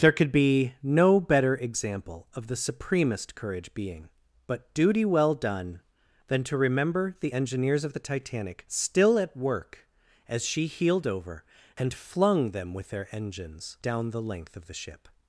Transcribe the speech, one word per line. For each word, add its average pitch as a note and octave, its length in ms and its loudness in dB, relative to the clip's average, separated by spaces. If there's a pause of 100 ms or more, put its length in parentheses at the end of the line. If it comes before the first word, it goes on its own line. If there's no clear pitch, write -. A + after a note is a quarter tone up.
There D#3 160 6
could D3+ 140 2
be C3+ 500 4
no E3+ 380 6
better C3+ 360 2
example G#2 760 -8
of A2+ 140 -12
the B2 80 -4
supremest - 800 -2
courage F#2 400 -8
being E2+ 340 -8 (380)
but - 260 -6
duty G#3 320 4
well D#3 300 4
done F#2 460 -4 (460)
than C3 180 0
to C#3+ 120 -2
remember D#3+ 640 0
the C#3 160 -4
engineers C3 500 0
of D3 120 -6
the - 140 -10
Titanic A#2 600 -6
still G#3+ 520 2
at F3+ 160 -4
work B2+ 520 -4 (420)
as A#2 160 -4
she D#3 220 -2
heeled E3+ 400 0
over F2 400 -6 (320)
and B2+ 160 -2
flung F3 560 0
them F2+ 240 -8
with F#2+ 160 -10
their G2 200 -8
engines F#2+ 720 -10
down A#2 280 -2
the A2+ 140 -6
length F#2 320 -8
of F2 100 -16
the F#2+ 80 -16
ship. - 320 -16 (220)